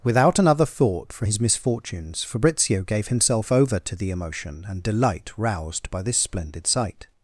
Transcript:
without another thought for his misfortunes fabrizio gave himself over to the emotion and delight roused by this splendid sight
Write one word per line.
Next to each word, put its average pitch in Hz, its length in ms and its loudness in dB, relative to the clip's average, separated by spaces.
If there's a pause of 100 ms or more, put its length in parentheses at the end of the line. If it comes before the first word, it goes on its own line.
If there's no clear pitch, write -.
without 127 360 4
another 156 260 6
thought 104 480 0
for - 140 -4
his 107 180 0
misfortunes 110 840 -2
fabrizio 113 600 0
gave 107 240 -2
himself 113 440 0
over 131 280 4
to - 160 -8
the 95 160 -4
emotion 82 560 -8
and 95 160 -8
delight 107 540 0
roused 92 520 -4
by 92 140 -6
this 117 140 -2
splendid 80 500 -4
sight - 400 -2 (160)